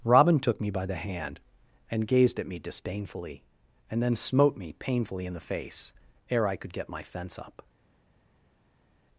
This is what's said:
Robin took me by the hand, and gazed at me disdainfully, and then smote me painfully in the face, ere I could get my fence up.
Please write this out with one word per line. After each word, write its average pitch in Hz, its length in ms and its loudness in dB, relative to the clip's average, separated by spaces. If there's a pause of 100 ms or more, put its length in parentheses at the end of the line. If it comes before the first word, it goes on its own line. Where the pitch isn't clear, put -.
Robin 139 360 8
took 120 200 0
me 104 120 -2
by 95 160 -2
the 95 80 -2
hand, 82 440 -6 (500)
and 110 180 -2
gazed 127 320 4
at 95 80 -6
me 92 100 -8
disdainfully, 90 880 -6 (460)
and 117 120 -2
then 120 140 2
smote 143 420 4
me 82 160 -10
painfully 104 540 -4
in 90 60 -6
the 87 60 -8
face, - 540 -8 (380)
ere 117 160 2
I 98 80 -2
could 92 180 -12
get - 160 -8
my 78 140 -8
fence 90 340 -10
up. - 260 -16 (1600)